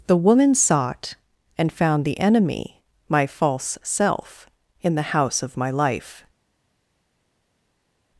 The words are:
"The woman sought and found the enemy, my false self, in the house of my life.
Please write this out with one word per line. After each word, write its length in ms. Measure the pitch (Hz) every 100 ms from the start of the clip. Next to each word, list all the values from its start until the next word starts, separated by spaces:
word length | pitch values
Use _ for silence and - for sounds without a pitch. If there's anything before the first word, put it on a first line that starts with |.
| -
"The 100 | 180
woman 380 | 180 247 277
sought 600 | 262 - 151 127 - - - _ _ _ -
and 120 | 165
found 340 | - 165 151
the 140 | 147 -
enemy, 640 | 190 233 175 52 - _ _ _ _
my 200 | 151 139
false 500 | - 156 131 - -
self, 680 | - - 202 - - - - _ _ _
in 140 | 175
the 180 | 151 151
house 300 | 151 131 -
of 140 | 135 -
my 120 | 127
life. 560 | 135 147 110 - - _ _ _ _ _ _ _ _ _ _ _ _ _ _ _ _ _ _ _